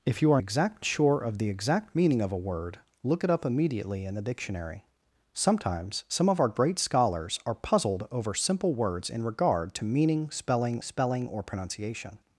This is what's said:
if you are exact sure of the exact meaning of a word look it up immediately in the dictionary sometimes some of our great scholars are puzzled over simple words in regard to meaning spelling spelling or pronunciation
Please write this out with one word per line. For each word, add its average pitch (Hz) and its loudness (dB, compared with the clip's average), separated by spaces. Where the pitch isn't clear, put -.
if - 0
you 151 6
are 139 6
exact 131 0
sure 143 2
of 110 -4
the 107 0
exact 104 -2
meaning 156 4
of 95 0
a 98 -2
word 87 -6
look 160 0
it 180 0
up 170 0
immediately 113 0
in 95 -6
the 104 -4
dictionary 95 -6
sometimes 95 0
some 180 2
of 180 4
our 131 4
great 143 2
scholars 120 0
are 117 -2
puzzled 107 0
over 110 -2
simple 190 0
words 101 -2
in 117 -4
regard 110 0
to - -6
meaning 156 0
spelling 120 0
spelling 123 -2
or 104 -6
pronunciation 104 -8